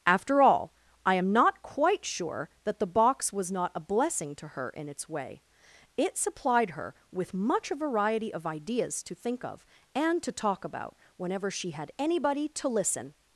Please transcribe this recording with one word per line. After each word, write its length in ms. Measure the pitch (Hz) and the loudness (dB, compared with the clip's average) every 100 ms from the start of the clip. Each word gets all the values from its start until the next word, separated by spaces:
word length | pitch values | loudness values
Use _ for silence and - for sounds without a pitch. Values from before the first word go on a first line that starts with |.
After 360 | - 190 - 277 | 4 2 4 6
all, 320 | 262 165 - _ _ _ | 8 6 0 _ _ _
I 100 | - | 0
am 160 | 185 185 | 2 4
not 300 | 220 330 - | 6 4 2
quite 440 | - - 320 403 | -12 0 2 2
sure 440 | - - 170 110 156 _ | -4 -6 -6 -6 -10 _
that 160 | - - | -6 -2
the 80 | 202 | 0
box 440 | 196 233 262 - | 4 4 4 -2
was 180 | 196 180 | -4 -4
not 200 | 190 180 | -2 -2
a 60 | 180 | -4
blessing 560 | 156 208 311 - 151 | -2 2 2 0 -6
to 140 | 147 151 | -10 -12
her 200 | 143 123 | -8 -8
in 180 | - 147 | -8 -10
its 200 | 143 - | -10 -8
way. 320 | 156 127 - _ _ _ - _ - | -8 -8 -14 _ _ _ -20 _ -2
It 200 | 311 - | 0 0
supplied 540 | 415 - 277 240 214 | -4 -2 2 2 2
her 240 | 147 90 - _ | -4 -12 -14 _
with 220 | 180 175 | -6 -4
much 380 | 185 214 403 - | -2 0 0 -2
a 40 | |
variety 580 | 294 302 220 208 226 220 | -4 -2 0 0 0 -4
of 120 | 170 | -6
ideas 580 | 165 156 151 240 165 - | -6 -6 -4 -2 -2 -4
to 120 | - | -10
think 280 | 180 240 247 | -8 -6 -6
of, 220 | 131 - _ _ _ | -8 -12 _ _ _
and 300 | 254 320 339 | 0 2 0
to 80 | - | -2
talk 320 | - 214 185 | -2 -2 -2
about, 320 | 160 - - _ _ - | -6 -8 -10 _ _ -8
whenever 340 | 175 196 196 | -6 -4 -4
she 200 | - 180 | -4 -8
had 200 | 151 143 - | -8 -10 -4
anybody 480 | 302 339 285 285 302 | -2 0 0 0 -4
to 180 | - 277 | -4 0
listen! 460 | 220 175 - 127 _ _ | 0 0 -2 -8 _ _